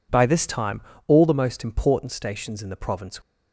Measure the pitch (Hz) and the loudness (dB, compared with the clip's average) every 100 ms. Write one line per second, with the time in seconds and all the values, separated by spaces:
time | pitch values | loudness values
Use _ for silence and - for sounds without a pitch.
0 | _ 123 123 165 - - 104 107 - - | _ 2 4 2 -2 -6 -6 -6 -12 -18
1 | - 151 165 139 127 - 117 - 143 123 | 4 6 6 2 -2 -4 -6 0 0 0
2 | 120 - 113 101 - 104 101 92 - 92 | -2 -8 -8 -8 -10 -10 -10 -10 -6 -8
3 | 95 - _ _ _ | -8 -16 _ _ _